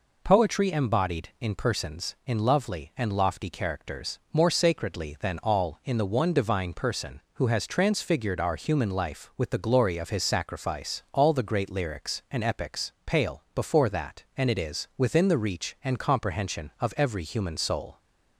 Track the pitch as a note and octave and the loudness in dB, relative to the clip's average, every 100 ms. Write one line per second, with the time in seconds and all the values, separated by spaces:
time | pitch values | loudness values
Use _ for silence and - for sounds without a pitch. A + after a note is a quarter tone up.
0 | _ _ - G3+ G#3+ - G3 D#3+ B2 G#2 | _ _ 6 6 6 2 2 2 2 2
1 | F#2 E2+ - _ A2+ G2 B2+ G#2+ D#2 D#2 | 2 -2 -6 _ -4 0 0 0 -4 -8
2 | - - - A2+ A2 C#3+ A#2 F2 G#2 - | -10 -10 -4 0 2 2 0 -8 -8 -6
3 | A2+ G2 F#2+ - F#2 - F2+ D2 - C2+ | -2 2 2 0 -10 -4 -4 -4 -8 -10
4 | - - _ D3+ E3+ - E3+ D#3+ G2 F2 | -10 -12 _ 4 4 6 2 2 -4 -4
5 | D#2 D2 G2 E2+ - G#2 F2 D#2 - A#2 | -8 -4 -4 -2 0 2 0 -4 -4 -2
6 | G2 A2+ F3 D3 G#2+ G2+ F#2 - B2+ - | 0 0 2 2 2 0 -2 -4 -4 -4
7 | - - _ - A#2 A2+ - - G3 G#3 | -8 -14 _ -2 0 0 0 0 2 0
8 | - D#3 G#2+ F2 F2 E2 - D#3 G#2+ F#2+ | -2 -2 0 0 -2 -2 0 0 2 0
9 | E2+ C#2+ - - B2 G#2+ G2+ B2+ G#2 E2+ | -4 -6 -16 -4 -2 -2 2 4 4 0
10 | E2 G2 - F#2+ - E2+ F#2 D2+ - - | -4 -2 0 0 -2 -6 -4 -4 -8 -10
11 | _ - D3 C#3+ G#2 G#2 G2 F#2+ E2 C#2+ | _ 4 4 4 0 -2 0 -2 -4 -4
12 | - - _ B2+ A2 - D#2+ - - _ | -8 -10 _ -2 -2 -2 -6 -6 -10 _
13 | - D#3+ A2 - _ - - D#3+ A#2+ G2 | -2 0 0 -4 _ -6 2 4 4 0
14 | D2 - _ - C3 G2 D#2+ - - - | -6 -12 _ -2 0 0 -2 -6 -10 -2
15 | B2+ D#3+ G3 D3 G#2+ F2 - - C3 C3 | 2 4 4 2 0 -4 -8 -6 -4 -2
16 | - C3 G2+ E2+ F#2+ - D2+ _ A#2 - | 0 0 0 -2 -4 -6 -10 _ -4 0
17 | C#3+ G#2 D#2 A#2 F#2 D#2 - D#2+ - - | 0 0 -4 -4 -2 -4 -2 -2 -4 -16
18 | _ _ _ | _ _ _